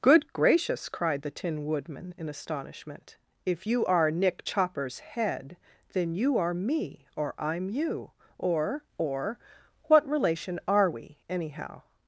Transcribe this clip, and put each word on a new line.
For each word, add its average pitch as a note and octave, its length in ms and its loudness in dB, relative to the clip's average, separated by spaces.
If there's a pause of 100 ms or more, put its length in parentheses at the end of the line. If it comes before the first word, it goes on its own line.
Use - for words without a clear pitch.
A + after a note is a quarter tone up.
"Good C#4+ 300 6
gracious!" E3 560 2
cried D#3 320 -2
the D3 80 -4
Tin D#3 340 -4
Woodman D3+ 540 -6
in D#3+ 100 -6
astonishment. C#3+ 880 -10 (280)
"If F3 220 -2
you A#3 200 0
are E3 260 4
Nick F3+ 340 0
Chopper's F3+ 580 -2
Head, D3+ 560 -4 (380)
then E3+ 200 0
you B3+ 220 2
are F3 160 2
Me G3+ 540 -4 (100)
or D3 220 -2
I'm F3 320 -2
You A3+ 400 -4 (280)
or F3 460 0 (140)
or D3 400 -2 (460)
What D4+ 220 6
relation F#3 640 0
are G3 220 4
we, - 320 -8 (100)
anyhow?" D#3+ 540 -6 (240)